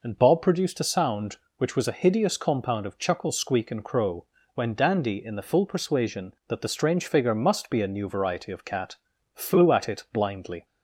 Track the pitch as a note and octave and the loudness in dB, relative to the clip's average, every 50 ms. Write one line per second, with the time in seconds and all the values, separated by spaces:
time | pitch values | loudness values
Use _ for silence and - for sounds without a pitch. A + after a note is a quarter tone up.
0 | - A#2+ G2+ _ B2 B2+ E3 E3 - F#3+ E3+ F3 F#3+ F3+ - - D#3 - - F#3 | -6 -8 2 _ 8 8 8 6 4 2 2 2 0 -4 -4 -6 -6 -2 0 0
1 | D#3+ C3 G#2+ G#2 G#2 G2+ - _ _ _ _ _ B2+ - - C3+ A#2 A#2+ - - | 0 0 -2 -4 -6 -8 -10 _ _ _ _ _ -4 -2 0 -2 -2 -2 -4 2
2 | - F3+ F#3+ A3+ A3 F#3 - - - - D3 C3 A2+ - A#2+ G#2+ G2 G2+ - _ | 2 2 4 4 0 -2 -2 -2 -2 -2 -2 0 -2 -2 -4 -4 -4 -8 -8 _
3 | - - C3 - - D#3+ - - - - - A#2 A2 - B2 A2 G#2+ - - B2 | -2 -2 -2 -2 -2 -6 -4 -4 -2 0 0 0 0 -2 -8 -10 -8 -4 -2 0
4 | G#2+ G2 F2 E2+ _ _ _ _ _ _ _ - A#2+ A2+ G#2+ A2 C3 E3 G3 F#3 | 0 0 -2 -6 _ _ _ _ _ _ _ -4 -4 -4 0 0 2 2 2 2
5 | C#3 A#2 G2 G2+ - A2 G#2+ G2+ - - - E3+ G3+ - - E3+ - - D#3 B2+ | 0 -2 -4 -4 -6 -8 -10 -10 -4 0 0 0 0 0 -4 -8 -4 0 0 0
6 | A#2 G#2 - G#2 F#2 F2+ _ _ _ _ A#2 - - A2 - - - D#3 E3+ F3 | 0 -2 -4 -8 -10 -10 _ _ _ _ -6 -6 -4 -8 -2 0 0 2 2 0
7 | - - - D3+ B2 A#2+ A2 G#2+ C3 F3+ G#3+ - - - - A2+ G2+ F#2+ G2 G2+ | -2 0 0 2 2 2 0 2 2 0 0 0 -4 -2 0 0 0 0 -2 -4
8 | G2+ F#2 G2+ G2 F#2+ F#2 F2+ E2+ - - F#2 - _ - G2+ F#2+ F#2 - - _ | -6 -4 -2 -2 -2 -2 -2 -4 -8 -10 -12 -12 _ -8 -6 -6 -6 -8 -12 _
9 | _ _ _ _ _ _ _ - - - - E3+ F3+ E3+ C3+ G#2 - - G2+ - | _ _ _ _ _ _ _ -12 -4 2 6 6 6 6 6 2 2 -2 -8 -8
10 | - _ - G#2+ G#2 G2 G2+ F#2+ F2 - F2+ E2+ _ _ _ _ | -10 _ -2 0 0 0 -2 -8 -10 -10 -12 -12 _ _ _ _